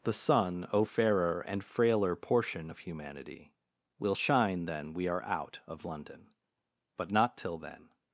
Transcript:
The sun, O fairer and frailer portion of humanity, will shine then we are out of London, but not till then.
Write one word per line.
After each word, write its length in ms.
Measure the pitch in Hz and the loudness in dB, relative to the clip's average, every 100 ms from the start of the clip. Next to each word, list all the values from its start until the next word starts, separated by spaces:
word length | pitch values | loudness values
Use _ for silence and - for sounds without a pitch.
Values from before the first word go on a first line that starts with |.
The 100 | 127 | -2
sun, 540 | 107 - 135 92 90 - | 0 4 4 4 -2 0
O 100 | 104 | 2
fairer 600 | 107 - 110 101 85 85 | 2 2 4 4 2 0
and 220 | - 98 | -4 -6
frailer 520 | - - 117 110 95 | -4 2 4 4 2
portion 560 | 87 - 120 113 87 80 | -2 2 2 2 -6 -10
of 120 | 80 | -10
humanity, 760 | - 80 73 71 65 69 76 _ _ _ _ _ | -10 -8 -8 -10 -12 -14 -16 _ _ _ _ _
will 160 | 101 | -2
shine 520 | 95 - 135 107 92 | 0 2 4 4 0
then 280 | 82 78 76 | -2 -6 -6
we 140 | 82 90 | -2 0
are 160 | 87 | 0
out 380 | - 87 73 - - | -2 -4 -4 -12 -12
of 180 | 80 | -10
London, 420 | 87 76 73 - - _ _ _ _ _ _ - | -8 -8 -10 -16 -20 _ _ _ _ _ _ -8
but 140 | 87 | 0
not 260 | 107 120 - | 2 2 0
till 220 | 92 82 | -8 -8
then. 320 | 76 73 76 _ _ | -10 -14 -20 _ _